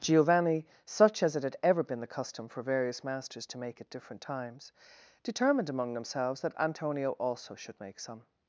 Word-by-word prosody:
Giovanni, 160 0 +5 0.2
such 215 0 +5
as 165 -3 +3
it 150 - -2
had 135 - -3
ever 175 -2 +5
been 130 -5 -6
the 120 - -8
custom 125 -4 -8
for 125 +2 -9
various 130 -1 -1
masters 130 -3 -7
to 125 - -11
make 120 -1 -9
at - - -18
different 130 - -13
times, 130 -2 -9 0.5
determined 250 - +2
among 125 -3 -3
themselves 125 +3 -3
that 165 - -3
Antonio 150 -3 -1
also 125 -1 -4
should - - -14
make 95 -1 -14
some. 115 -1 -11
135 Hz, 185 wpm, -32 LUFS, 125-160 Hz, 0.5 s, Giovanni